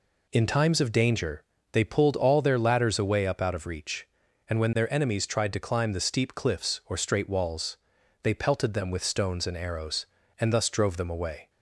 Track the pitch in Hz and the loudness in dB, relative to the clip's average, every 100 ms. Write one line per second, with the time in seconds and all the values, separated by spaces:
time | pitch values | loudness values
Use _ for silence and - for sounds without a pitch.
0 | _ _ _ 127 110 139 160 160 131 113 | _ _ _ 0 2 2 2 2 2 2
1 | 117 113 82 73 _ _ _ 113 110 - | 2 2 -2 -8 _ _ _ 0 2 4
2 | 147 135 127 147 139 127 113 120 117 101 | 4 4 4 4 4 2 2 2 2 0
3 | 98 104 95 90 92 90 87 80 - - | 0 2 0 0 -2 -2 -8 -10 -8 -10
4 | - _ _ _ - 110 113 113 113 143 | -12 _ _ _ -4 0 2 2 0 0
5 | 139 101 - - 104 98 - 117 113 92 | 0 0 -2 -2 -2 -4 -2 0 0 -2
6 | - - 127 - 131 92 - - - 92 | -2 -2 -4 -2 -2 -2 -4 -6 -6 -6
7 | - 104 98 95 87 80 - - _ _ | -2 -2 0 -2 -2 -4 -8 -10 _ _
8 | _ _ 110 104 - 139 120 104 92 90 | _ _ -4 0 0 0 -2 -2 -4 -4
9 | - - 98 90 90 87 87 82 78 - | -4 -2 -2 -2 -4 -6 -6 -6 -6 -8
10 | - _ _ - 113 113 - - 104 90 | -10 _ _ -2 0 2 0 0 0 0
11 | 87 85 85 78 - _ | -6 -4 -6 -8 -18 _